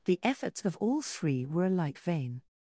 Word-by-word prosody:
The 180 -1 +4
efforts 250 -2 0
of 185 -5 0
all 255 +9 +2
three 135 - -1
were 170 +6 +1
alike 175 -7 +1
vain. 130 -8 -3
175 Hz, 180 wpm, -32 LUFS, 140-195 Hz, -, The